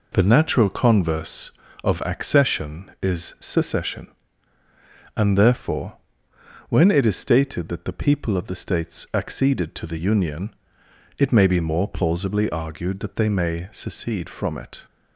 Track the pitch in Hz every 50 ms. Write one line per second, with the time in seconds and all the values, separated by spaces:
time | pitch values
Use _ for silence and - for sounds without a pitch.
0 | _ _ - - 90 98 113 143 160 - - 131 110 95 - - - 120 110 104
1 | 85 82 80 78 76 - - - - - _ _ _ - - - - 104 92 85
2 | - 90 87 - - - - 143 139 - - - 78 76 76 82 92 - - _
3 | - 95 90 82 - - - _ - - - 160 156 - - 87 85 - - -
4 | 65 - _ _ _ _ _ _ _ _ _ _ _ _ _ _ _ _ _ -
5 | _ - _ - 107 101 98 95 104 120 123 - - - 78 71 73 110 - _
6 | _ _ _ _ _ _ _ _ _ - - - - _ 113 123 170 202 185 147
7 | 120 110 98 - - - - 139 139 - - - 82 - 87 - _ - - -
8 | - 143 143 143 - 120 98 90 90 - 92 - - - 98 85 82 _ - -
9 | - _ - 101 - - - - 131 139 135 101 85 76 _ - - 78 82 78
10 | 82 98 113 104 90 78 73 78 95 107 _ _ _ _ _ _ _ _ _ _
11 | _ _ _ - 139 - 127 110 98 90 90 87 82 80 78 85 98 - - -
12 | 92 82 85 87 92 95 101 104 107 - - 82 80 80 78 - 87 90 95 95
13 | - - _ - 107 107 104 95 87 85 82 85 90 98 - - - - - -
14 | - 120 113 92 80 - - - 107 87 78 65 62 - - - - _ _ _
15 | _ _ _